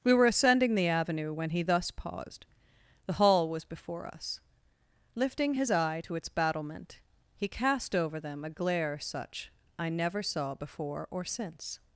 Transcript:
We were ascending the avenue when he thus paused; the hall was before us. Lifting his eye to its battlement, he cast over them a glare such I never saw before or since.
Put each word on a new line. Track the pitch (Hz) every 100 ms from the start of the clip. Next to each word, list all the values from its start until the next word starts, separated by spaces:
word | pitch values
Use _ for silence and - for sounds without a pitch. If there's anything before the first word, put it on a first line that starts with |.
We | 247
were | 247
ascending | 240 - 254 254 247
the | 214 175
avenue | 165 165 160 156
when | 156 160
he | 175
thus | 170 175 -
paused; | - 170 90 - - - _ _ _ _ _
the | -
hall | 175 202 190 160
was | 160
before | - 160 - 170 -
us. | 160 - - _ _ _ _ _ _ _
Lifting | - 262 - 285
his | 269 262
eye | 180 160 160
to | -
its | 165 -
battlement, | - 160 160 151 160 170 - _ _ _
he | _ 202
cast | - 262 277 -
over | 185 160 160
them | 151 143
a | 156
glare | 156 180 175 151 147
such | - 143 - - - _ _ -
I | 165
never | 165 170 202
saw | - 160 139
before | 135 143 - 147 147 -
or | 185
since. | 180 - 190 - - - _